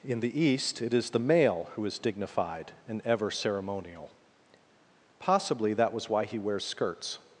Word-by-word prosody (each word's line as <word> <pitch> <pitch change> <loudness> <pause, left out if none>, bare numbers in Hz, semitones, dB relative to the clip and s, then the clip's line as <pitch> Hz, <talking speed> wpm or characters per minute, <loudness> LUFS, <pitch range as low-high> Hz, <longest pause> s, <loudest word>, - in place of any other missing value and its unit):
In 120 -3 -3
the 120 +5 -2
East 135 -6 +3
it 115 +1 -3
is 120 -1 +2
the 120 - +2
male 120 - +4
who 110 - -4
is 100 - -4
dignified 95 -7 -3
and 110 -1 -6
ever 115 -3 +2
ceremonial. 95 -5 -4 1.1
Possibly 185 - +2
that 115 0 +3
was 115 0 -5
why 105 0 +2
he 115 - -6
wears 100 -1 -2
skirts. - - -4
110 Hz, 160 wpm, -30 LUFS, 100-120 Hz, 1.1 s, male